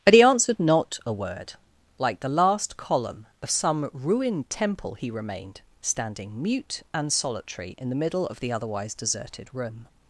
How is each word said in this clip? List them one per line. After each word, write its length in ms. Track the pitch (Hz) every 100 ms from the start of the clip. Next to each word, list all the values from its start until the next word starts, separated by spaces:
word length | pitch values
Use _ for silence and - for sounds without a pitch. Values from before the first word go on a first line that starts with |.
But 120 | -
he 80 | 226
answered 360 | 247 247 - 233
not 380 | 160 160 - -
a 80 | 120
word; 400 | 104 95 90 - - _ _ _ _
like 220 | 127 95
the 80 | 135
last 480 | 151 185 208 - -
column 500 | - 143 113 - 110 _
of 80 | 139
some 400 | - 175 156 143
ruined 560 | 135 139 233 262 180 -
temple, 440 | - 208 202 98
he 160 | - 123
remained 520 | 113 107 95 95 - _ _
standing 640 | - - 113 104 101 110
mute 400 | 180 254 - - -
and 180 | 160 147
solitary 640 | - 139 110 - - 90 85
in 120 | 127
the 60 | 131
middle 320 | 160 185 180
of 120 | 113
the 120 | 123
otherwise 420 | 117 113 101 107
deserted 600 | - 113 - - - 107
room. 340 | 127 117 113 113 _